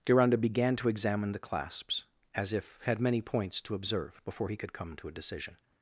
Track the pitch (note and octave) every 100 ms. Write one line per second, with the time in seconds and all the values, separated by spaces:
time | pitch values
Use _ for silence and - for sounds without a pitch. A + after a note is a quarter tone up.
0 | - B2+ B2 A#2+ A2+ A2 B2 B2+ A#2+ A2
1 | G#2+ G#2 G#2 G2+ - E2 C#2+ - - -
2 | - _ _ - G2+ G#2+ - - - G#2+
3 | B2 A#2+ A2 A#2+ F#2+ - - G2+ G2 G#2+
4 | D2 - - - G#2 G#2+ G2 - G2+ -
5 | - E2 - E2 - F2 _ _